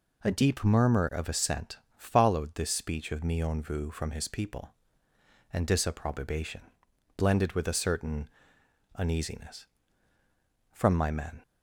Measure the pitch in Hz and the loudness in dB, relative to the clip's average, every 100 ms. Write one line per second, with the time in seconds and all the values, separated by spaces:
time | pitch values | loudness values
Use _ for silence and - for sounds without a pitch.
0 | _ _ 104 92 139 135 98 110 123 113 | _ _ -4 2 2 2 4 6 6 4
1 | 85 82 82 80 - 73 - - _ _ | 2 -2 -4 -4 -2 -4 -6 -16 _ _
2 | - 120 113 85 76 - - - - 80 | 2 6 6 4 -2 -6 -4 -4 -4 -6
3 | - 78 82 82 80 78 76 73 73 - | -4 -4 -2 0 0 -2 -4 -6 -6 -6
4 | 78 73 - - 104 - - _ _ _ | -6 -6 -6 -6 -6 -8 -14 _ _ _
5 | _ _ _ _ _ 87 82 92 87 - | _ _ _ _ _ -4 2 2 0 -4
6 | 78 73 69 78 80 - - _ _ _ | -6 -6 -6 -6 -6 -12 -18 _ _ _
7 | _ - 98 98 95 90 85 80 92 82 | _ 0 4 4 2 0 -2 -2 0 -2
8 | 78 76 73 _ _ _ _ _ _ - | -2 -4 -6 _ _ _ _ _ _ -4
9 | 85 82 78 - 80 - - _ _ _ | 0 0 -2 -10 -14 -18 -20 _ _ _
10 | _ _ _ _ _ _ _ - 104 87 | _ _ _ _ _ _ _ 0 2 4
11 | 76 76 76 80 _ _ | 2 0 -6 -12 _ _